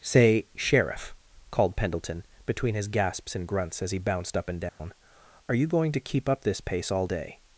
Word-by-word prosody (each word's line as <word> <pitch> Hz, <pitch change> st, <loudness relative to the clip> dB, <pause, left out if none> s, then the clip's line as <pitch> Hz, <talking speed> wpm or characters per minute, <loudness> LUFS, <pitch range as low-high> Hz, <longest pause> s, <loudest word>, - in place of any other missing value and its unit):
"Say, 110 Hz, -4 st, +7 dB
Sheriff," -, -, +2 dB, 0.4 s
called -, -, +3 dB
Pendleton 85 Hz, 0 st, -3 dB, 0.2 s
between 120 Hz, -3 st, 0 dB
his 105 Hz, -1 st, -2 dB
gasps 100 Hz, -4 st, -1 dB
and 90 Hz, -2 st, -5 dB
grunts 95 Hz, -2 st, -3 dB
as 95 Hz, -, -2 dB
he 95 Hz, -, -2 dB
bounced 90 Hz, -1 st, -2 dB
up -, -, -2 dB
and 90 Hz, -1 st, -5 dB
down, 85 Hz, -1 st, -9 dB, 0.5 s
"are -, -, 0 dB
you 130 Hz, +6 st, +3 dB
going 160 Hz, -2 st, +2 dB
to 135 Hz, -, 0 dB
keep 135 Hz, +1 st, -3 dB
up 135 Hz, 0 st, +2 dB
this 100 Hz, -5 st, 0 dB
pace 90 Hz, -2 st, -3 dB
all 95 Hz, -1 st, +1 dB
day?" 90 Hz, -, -5 dB
100 Hz, 200 wpm, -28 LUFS, 90-125 Hz, 0.5 s, Say